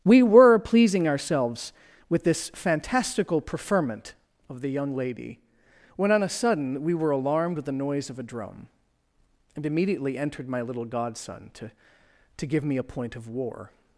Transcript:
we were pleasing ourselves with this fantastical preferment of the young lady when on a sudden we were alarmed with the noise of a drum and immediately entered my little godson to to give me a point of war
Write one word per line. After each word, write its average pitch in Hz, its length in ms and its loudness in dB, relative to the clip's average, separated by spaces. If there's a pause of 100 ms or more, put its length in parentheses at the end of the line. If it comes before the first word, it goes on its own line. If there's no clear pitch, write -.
we 254 200 8
were 233 340 10
pleasing 208 500 4
ourselves 139 640 -2 (360)
with 170 140 0
this - 320 0
fantastical 180 840 -2
preferment 143 760 -4 (340)
of 127 120 -12
the 135 100 -4
young 139 240 -4
lady 120 440 -8 (560)
when 202 160 0
on 214 120 2
a 190 60 -4
sudden 147 540 -2
we 170 100 0
were 160 180 0
alarmed 151 480 -2
with 143 80 -8
the 139 80 -6
noise 139 360 -4
of 127 100 -12
a 127 40 -10
drum 107 460 -12 (880)
and 151 100 -6
immediately 151 500 -2
entered 139 320 -6
my 127 120 -4
little 120 240 -8
godson 113 680 -8
to 107 160 -14 (680)
to 160 100 -10
give 147 160 -2
me 143 140 -2
a 123 80 -4
point 123 320 -10
of 117 100 -14
war 117 460 -10 (240)